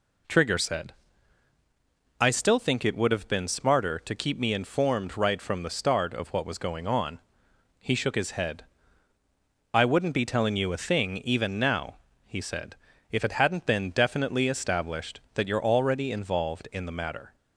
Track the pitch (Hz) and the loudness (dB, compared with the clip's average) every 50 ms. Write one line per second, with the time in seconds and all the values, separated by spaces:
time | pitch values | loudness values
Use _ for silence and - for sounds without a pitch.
0 | _ _ _ _ _ - - 165 156 117 92 87 - - 85 80 73 67 - _ | _ _ _ _ _ 4 4 4 6 6 2 0 0 -2 -4 -6 -6 -10 -18 _
1 | _ _ _ _ _ _ _ _ _ _ _ _ _ _ _ _ _ _ _ _ | _ _ _ _ _ _ _ _ _ _ _ _ _ _ _ _ _ _ _ _
2 | _ _ _ _ 120 127 127 - - 202 226 247 - - 135 120 - 107 98 101 | _ _ _ _ 2 2 2 4 4 4 4 4 4 0 0 2 2 0 2 4
3 | 113 117 113 104 - - 107 95 90 90 - - - 131 143 139 104 87 80 82 | 2 2 2 2 0 -2 -2 -2 -2 -4 -6 -2 2 2 2 4 2 -2 -4 -4
4 | _ - 110 - - 143 143 - 123 113 104 98 98 - - - 139 139 127 107 | _ -8 -8 -4 -4 -4 -2 -2 -2 0 0 -2 -4 -4 0 0 2 2 2 0
5 | 95 87 - 107 104 101 101 90 - - 101 90 85 82 - - - 139 131 107 | -2 -6 -2 0 2 2 0 -2 -4 -4 -4 -4 -4 -6 -8 -2 0 2 2 2
6 | 87 85 - - 85 - - 95 80 85 82 - - 90 85 80 85 98 123 123 | 0 -2 -4 -8 -8 -4 -4 -4 -4 -4 -8 -6 -4 -4 -4 -4 -4 -2 -2 -2
7 | 87 71 90 - _ _ _ _ _ _ _ _ _ _ _ _ - - 127 - | -2 -4 -8 -14 _ _ _ _ _ _ _ _ _ _ _ _ -2 -2 -2 0
8 | - 135 - 113 95 - - - 90 80 76 - - _ _ _ _ _ _ _ | 0 -2 -2 -2 -4 -2 -4 -4 -4 -4 -6 -10 -16 _ _ _ _ _ _ _
9 | _ _ _ _ _ _ _ _ _ _ _ _ _ _ - 113 120 123 139 175 | _ _ _ _ _ _ _ _ _ _ _ _ _ _ 4 4 4 6 4 2
10 | 180 175 139 135 120 - - 120 113 107 104 98 98 92 87 - - - 180 160 | 2 0 0 -2 -2 0 2 2 2 2 2 0 0 0 -2 -4 -2 0 0 0
11 | 107 92 92 98 - 120 123 120 113 98 95 104 123 139 120 82 67 62 - - | 0 -2 -4 -6 -2 0 0 0 0 -2 0 0 0 0 0 -2 -4 -8 -14 -18
12 | _ _ _ _ _ _ - 95 - - - 80 - - - _ _ _ _ _ | _ _ _ _ _ _ -8 -8 -6 -6 -8 -8 -8 -10 -18 _ _ _ _ _
13 | _ _ - 110 - 110 - - 135 156 180 175 - - 113 101 95 92 90 123 | _ _ -2 0 0 0 4 4 4 4 4 0 0 2 2 2 0 0 2 2
14 | 120 120 - 143 139 127 120 127 131 131 131 - - - 92 87 82 82 82 80 | 2 2 2 -2 -2 0 0 0 0 0 0 -2 -2 0 0 0 -2 -4 -6 -6
15 | - - - - _ _ _ - 104 95 104 107 - 113 113 123 131 135 131 135 | -8 -10 -16 -16 _ _ _ -4 -2 0 0 0 4 4 4 4 4 2 0 0
16 | 139 135 110 104 98 95 92 87 82 80 82 - - - - 95 90 85 82 85 | -2 -4 -4 -4 -2 0 0 0 0 0 -4 -8 -12 -10 -8 -6 -6 -4 -6 -4
17 | 82 80 78 - - - _ _ _ _ _ | -4 -6 -6 -8 -14 -16 _ _ _ _ _